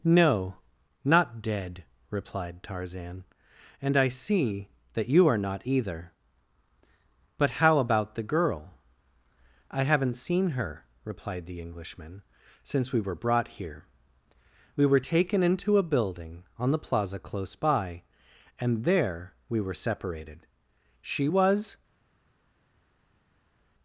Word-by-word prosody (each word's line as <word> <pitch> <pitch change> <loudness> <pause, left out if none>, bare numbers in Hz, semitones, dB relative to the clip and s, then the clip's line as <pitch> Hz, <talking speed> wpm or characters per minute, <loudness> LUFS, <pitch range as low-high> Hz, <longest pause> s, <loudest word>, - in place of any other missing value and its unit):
"No, 155 - +5 0.5
not 140 -8 +4
dead," 95 -5 -5 0.3
replied 90 -3 -7
Tarzan, 90 -1 -9 0.6
"and 140 +1 0
I 135 -1 +6
see 130 - -1 0.2
that 110 -1 -2
you 165 +7 +7
are 125 - +4
not 100 0 -4
either. 95 -10 -2 1.3
But 145 -1 +3
how 160 -1 +6
about 110 -5 +1
the 115 - -4
girl?" 100 - -1 0.9
"I 135 - -1
haven't 135 -4 +2
seen 175 +8 0
her," 110 - -5 0.2
replied 90 -4 -8
the 90 -1 -10
Englishman, 85 +2 -13 0.4
"since 130 -3 -2
we 120 - +2
were 100 -4 -4
brought 120 +2 0
here. - - -10 0.9
We 145 - +5
were 135 -1 +5
taken 175 - +2
into 195 +4 +3
a - - +3
building 90 - -3
on 125 +2 +1
the 155 +3 +2
plaza 100 -9 -2
close 95 -1 -7
by 95 - 0 0.6
and 120 -2 -1
there 95 - +1 0.2
we 115 -2 0
were 95 -2 -4
separated. 80 -2 -5 0.6
She 140 - -1
was 195 +5 +2
115 Hz, 120 wpm, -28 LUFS, 90-145 Hz, 1.3 s, you